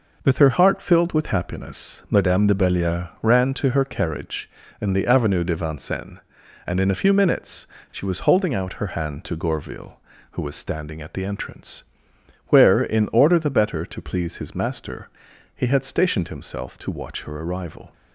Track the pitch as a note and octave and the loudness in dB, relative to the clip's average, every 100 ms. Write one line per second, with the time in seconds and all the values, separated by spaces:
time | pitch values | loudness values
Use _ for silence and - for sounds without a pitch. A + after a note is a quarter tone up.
0 | _ _ - - C#3 - F#3+ - - E3+ | _ _ 0 4 4 6 4 2 2 2
1 | F3 D#3 - F#2 - D#2 C#2 - - - | 2 -2 -2 -4 -2 -8 -8 -10 -10 -14
2 | - G#2 F#2 F#2 G#2 G2 F#2 F2+ E2+ E2+ | 2 2 4 4 4 4 2 2 0 -2
3 | E2+ - A2+ B2 C3 C3 C3+ C3+ C3+ - | -6 -4 2 4 2 0 0 0 -2 -2
4 | E2+ D2 - - - - - _ G#2 F#2+ | -2 -2 -8 -12 -12 -20 -20 _ -2 0
5 | F#2 B2+ A2+ F#2 F2 E2+ E2 D#2 - C#2+ | 2 2 4 2 0 0 -2 -4 -6 -6
6 | - - _ _ - - - F2+ F#2+ F#2+ | -8 -18 _ _ -20 -14 -4 0 2 2
7 | G3 G3 F#3+ G2+ - - - - - - | 2 4 2 0 -4 -8 -8 -20 -18 -8
8 | G2 F2+ - F#3 F#3 G#2+ F#2 - G2 E2+ | -4 0 2 2 2 -2 -4 -4 -6 -4
9 | D#2 C#2+ - E2 E2 D#2 D2 G#1+ G1+ - | -4 -6 -6 -4 -2 -2 -4 -12 -12 -18
10 | _ - _ - D2+ - - D#2 D2+ D#2 | _ -20 _ -6 -4 -4 -4 -6 -6 -10
11 | D2+ - F#2+ G2+ - - - - _ _ | -8 -6 -4 -6 -8 -10 -10 -10 _ _
12 | _ _ _ _ _ C#3 A2 G#2+ - A2 | _ _ _ _ _ 6 6 6 2 0
13 | G#2+ A#2 D3+ E3+ D#3 C3 G#2+ D#2+ - - | 2 4 4 4 2 0 0 -2 -6 -8
14 | - F#2 E2+ - D2+ F2 A2+ C3+ - A#1 | -4 -2 -2 -4 -8 -4 -4 -4 -10 -12
15 | - _ - - _ _ B2 C3+ - - | -14 _ -20 -20 _ _ 0 0 0 0
16 | F3 - E2+ D2 - C2 C2 - - D2+ | 0 0 -4 -6 -8 -8 -8 -8 -6 -6
17 | B1+ - - D2+ E2 F2+ F2 - - _ | -8 -10 -8 -6 -4 -4 -6 -10 -18 _
18 | _ | _